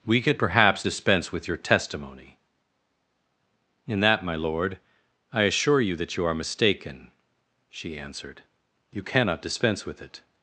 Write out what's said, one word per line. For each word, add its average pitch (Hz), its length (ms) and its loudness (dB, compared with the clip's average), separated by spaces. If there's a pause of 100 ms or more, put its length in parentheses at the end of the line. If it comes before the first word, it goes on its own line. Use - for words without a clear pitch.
We 117 180 2
could 139 200 0
perhaps 101 460 4
dispense 95 520 0
with 85 140 -6
your 85 100 -2
testimony." 69 840 -2 (1500)
"In 101 140 -2
that, 107 240 2
my 87 100 -4
lord, 82 460 -2 (520)
I 110 120 0
assure 139 360 2
you 95 160 0
that 80 200 -6
you 90 100 0
are 82 80 0
mistaken," 80 800 -2 (580)
she 80 260 -12
answered. 71 460 -14 (480)
"You 98 140 -10
cannot 101 380 0
dispense 101 440 -2
with 78 160 -12
it." - 200 -18 (200)